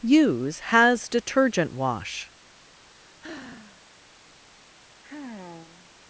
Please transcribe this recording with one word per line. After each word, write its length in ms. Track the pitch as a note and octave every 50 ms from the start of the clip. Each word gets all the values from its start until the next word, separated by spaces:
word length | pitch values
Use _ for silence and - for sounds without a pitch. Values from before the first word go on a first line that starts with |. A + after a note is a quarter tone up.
| -
Use 680 | A3+ C#4 D#4 D4+ A3+ C#3 A#2 B2+ C#3 E3 - - - A3+
has 360 | A#3 A#3 A#3+ B3 A3+ -
detergent 680 | - - A#3+ - - - C4+ C4+ B3+ - F#3 D#3+ - -
wash. 580 | B2+ C3+ C3 A#2+ G2+ G#2 - - - - - - - - - - - - - _ - - - - - - - - - - D#4 E4 C#4 B3 A#3 - A3 G#3+ G3+ G3+ - - _ _ - - - - - - - - - - _ - _ - - _ - - - - - - - C#4+ D4+ C#4 B3 A3+ G3+ F#3 F3 E3+ E3 E3 E3 E3+ F3 F3+ - - _ -